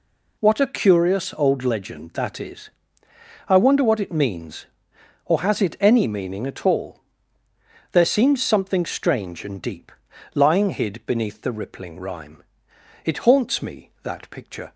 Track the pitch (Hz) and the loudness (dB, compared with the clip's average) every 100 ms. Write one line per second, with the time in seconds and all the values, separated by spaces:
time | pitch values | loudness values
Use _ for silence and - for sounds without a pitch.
0 | _ _ _ _ 214 220 277 - 202 175 | _ _ _ _ 0 2 -2 2 4 6
1 | 175 190 - - 139 135 127 110 92 78 | 4 0 -4 0 0 2 -2 -2 -6 -14
2 | 82 - 120 - 82 - - _ _ _ | -10 -6 -6 -6 -12 -12 -20 _ _ _
3 | _ _ - - - 190 240 277 240 214 | _ _ -20 -20 2 4 6 4 2 0
4 | 202 160 131 87 82 - - _ _ _ | -2 0 0 -2 -12 -16 -20 _ _ _
5 | _ _ - 160 185 208 180 - 208 247 | _ _ -2 0 0 0 -2 2 4 4
6 | 135 104 95 98 131 135 190 139 78 - | 2 -2 -4 -6 -6 -2 0 0 -4 -18
7 | _ _ _ _ _ _ _ _ _ 180 | _ _ _ _ _ _ _ _ _ 2
8 | 170 - 269 269 - 202 190 185 170 - | 2 2 2 2 0 0 0 -2 -2 -2
9 | 180 123 90 87 104 98 120 90 _ _ | -2 -2 -4 -10 -10 -8 -8 -10 _ _
10 | _ - - 143 143 180 208 131 110 98 | _ -20 -8 2 2 4 0 -2 -4 -6
11 | - 117 107 - 135 107 95 - 90 82 | -4 -2 -2 -4 -6 -6 -10 -10 -14 -10
12 | 92 87 76 80 _ _ _ _ _ - | -10 -10 -12 -20 _ _ _ _ _ -8
13 | - 151 240 277 240 - 101 71 - _ | -6 2 4 4 2 -6 -6 -10 -18 _
14 | - 87 - - - - 82 | -10 -10 -12 -16 -14 -14 -12